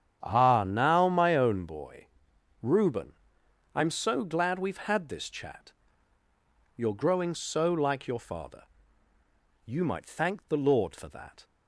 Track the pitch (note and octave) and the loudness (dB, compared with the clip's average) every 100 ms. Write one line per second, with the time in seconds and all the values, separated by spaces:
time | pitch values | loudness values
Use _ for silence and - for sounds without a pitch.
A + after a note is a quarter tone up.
0 | _ _ - A#2+ B2+ A#2+ F#2+ G#2 C#3+ E3+ | _ _ -2 4 6 6 2 0 4 4
1 | F#3 F3+ F3 D#3 B2 G2 E2 D#2 C2+ B1+ | 4 4 4 4 2 0 -4 -10 -12 -16
2 | - _ _ _ _ _ A2+ F#3+ G3 G#2+ | -20 _ _ _ _ _ 0 2 2 0
3 | B1+ _ _ _ _ _ _ C#3+ D#3+ - | -8 _ _ _ _ _ _ -2 -2 0
4 | A3+ B3 F#3+ E3 F3 F#3 F#3+ F#3+ - G#3 | -2 -2 -2 0 0 0 -4 -6 -2 -2
5 | D3 E2 - - D#2 - - _ _ _ | -2 -10 -10 -12 -14 -16 -20 _ _ _
6 | _ _ _ _ _ _ _ - A2+ G#2 | _ _ _ _ _ _ _ -4 -2 0
7 | D3+ F#3 F3 E3 - D#3 E3 E3+ C#3+ C3+ | 0 0 -2 -4 -4 0 0 2 0 -2
8 | - A#2 - E2+ D2 - - _ _ _ | -4 -8 -6 -10 -10 -16 -20 _ _ _
9 | _ _ _ _ _ _ - C#3 E3+ E2+ | _ _ _ _ _ _ -8 -2 -2 -2
10 | - - E3+ G3+ _ D3+ C#3 C3 F2 - | -8 -4 -4 -4 _ 0 4 4 2 -6
11 | D#2 - - - - _ | -16 -14 -18 -20 -20 _